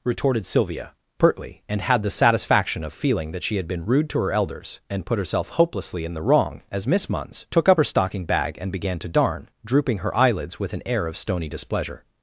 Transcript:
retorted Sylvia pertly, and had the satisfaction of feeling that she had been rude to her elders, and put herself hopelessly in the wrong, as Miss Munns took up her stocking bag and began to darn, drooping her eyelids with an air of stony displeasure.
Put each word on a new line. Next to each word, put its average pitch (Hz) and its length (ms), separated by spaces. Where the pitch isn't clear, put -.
retorted 123 440
Sylvia 85 460
pertly, - 500
and 104 120
had 123 200
the 101 80
satisfaction 110 760
of 78 80
feeling 90 400
that 87 120
she 107 140
had 90 100
been 85 180
rude 139 240
to - 80
her 95 140
elders, 87 480
and 98 160
put 110 140
herself 90 300
hopelessly 95 540
in 82 120
the 80 60
wrong, 107 500
as 98 160
Miss 175 180
Munns - 460
took 165 180
up 185 80
her 160 80
stocking 92 420
bag 78 320
and 95 140
began 90 280
to 92 100
darn, 90 400
drooping 127 340
her 98 160
eyelids 104 460
with 95 120
an 92 120
air 101 220
of 82 100
stony 87 320
displeasure. 78 560